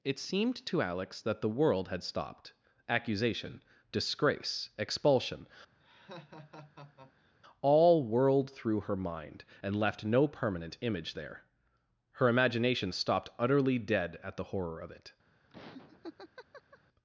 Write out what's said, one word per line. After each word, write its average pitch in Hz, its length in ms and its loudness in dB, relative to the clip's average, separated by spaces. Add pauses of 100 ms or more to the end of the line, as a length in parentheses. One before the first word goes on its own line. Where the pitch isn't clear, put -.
It 185 140 -4
seemed 220 480 -4
to 165 160 0
Alex 92 400 -4
that 107 200 -2
the 110 80 0
world 113 400 2
had 90 140 -6
stopped. - 500 -8 (360)
Accusation, 117 720 -2 (280)
disgrace, - 840 -2
expulsion, - 720 2 (2250)
all 156 420 6
whirled 135 460 4
through 107 320 0
her 104 140 -2
mind 85 480 -6 (180)
and 101 140 -2
left 104 280 0
no 120 220 4
permanent 90 540 -4
image 101 340 -4
there. - 300 -12 (680)
Her 127 160 2
imagination 117 640 2
stopped - 460 -2
utterly 131 400 2
dead 95 460 -2
at 92 120 -10
the 92 80 -6
horror 87 380 -4
of 85 100 -12
it. - 220 -20 (1900)